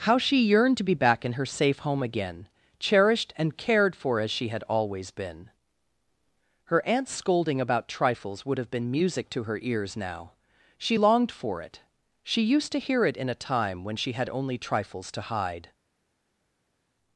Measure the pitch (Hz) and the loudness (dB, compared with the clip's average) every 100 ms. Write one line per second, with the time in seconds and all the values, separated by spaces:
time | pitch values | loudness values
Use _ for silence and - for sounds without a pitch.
0 | 214 247 - 277 220 208 254 254 190 165 | 4 2 4 4 6 6 6 2 2 4
1 | 123 117 123 120 135 - 143 139 151 139 | 4 4 0 -4 -6 2 2 2 -2 -2
2 | 123 113 92 85 - _ _ _ - 202 | -2 -2 -4 -8 -16 _ _ _ 4 6
3 | 208 226 - - 160 - - 220 202 - | 6 2 -4 -2 -2 -2 2 4 4 0
4 | 139 113 107 - 117 110 - 110 107 95 | 0 0 0 -2 -4 -6 0 0 0 -6
5 | 92 - 95 80 90 _ _ _ _ _ | -8 -8 -10 -10 -18 _ _ _ _ _
6 | _ _ _ _ _ _ _ 165 - 247 | _ _ _ _ _ _ _ 0 2 -2
7 | 262 - - 175 160 131 123 120 - - | -2 -4 0 2 2 0 0 0 -2 0
8 | 135 117 101 101 135 131 117 123 120 139 | 0 0 -6 -8 -4 -4 -2 -4 -2 0
9 | 180 135 - 135 110 107 123 113 98 107 | 0 -2 -6 -6 -4 -4 -2 -2 -4 -6
10 | 92 85 85 _ _ _ _ _ - 226 | -8 -8 -14 _ _ _ _ _ -2 4
11 | 208 240 240 - 117 87 80 - _ _ | 4 4 2 -4 -6 -6 -10 -18 _ _
12 | _ _ - 226 220 294 - 294 - 254 | _ _ -4 -2 2 2 0 -6 -2 2
13 | 185 - 127 120 - 127 104 92 98 110 | 2 0 -4 -6 -2 0 0 -4 -8 -6
14 | 135 117 127 127 135 123 - 113 101 95 | -6 -4 -4 -4 -4 -6 -2 -4 -2 -12
15 | 95 - 98 110 92 87 85 _ _ _ | -10 -12 -6 -4 -4 -6 -14 _ _ _
16 | _ _ _ _ _ _ _ _ _ _ | _ _ _ _ _ _ _ _ _ _
17 | _ | _